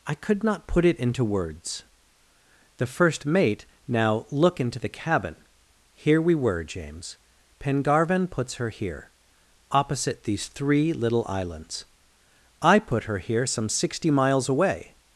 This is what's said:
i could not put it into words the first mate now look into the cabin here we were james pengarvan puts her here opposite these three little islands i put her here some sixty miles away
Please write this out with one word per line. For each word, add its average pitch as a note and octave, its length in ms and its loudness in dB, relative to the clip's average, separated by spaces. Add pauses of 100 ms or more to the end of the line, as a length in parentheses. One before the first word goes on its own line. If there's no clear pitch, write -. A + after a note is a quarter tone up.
i D3+ 80 -4
could G#3 280 -2
not G#3+ 240 -2
put E3+ 180 2
it E3+ 120 4
into B2 260 0
words F2+ 600 -4 (920)
the B2 100 -2
first - 380 0
mate D3 400 2 (220)
now A2+ 440 0
look E3 280 2
into A#2+ 200 -4
the G#2 100 -6
cabin G2+ 460 -2 (580)
here D#3 280 2
we E3+ 120 4
were A2 300 0
james D#2+ 540 -12 (420)
pengarvan D3+ 680 2
puts - 280 -6
her A#2+ 140 -4
here F2 440 -8 (600)
opposite C#3 520 -2
these G#2 240 -4
three D3 460 2
little A#2 340 0
islands F2 580 -8 (760)
i F#3 180 6
put A#2+ 260 -2
her G#2 120 -4
here A#2 300 0
some A2 240 -4
sixty - 420 -2
miles C3+ 380 4
away C3+ 480 0 (180)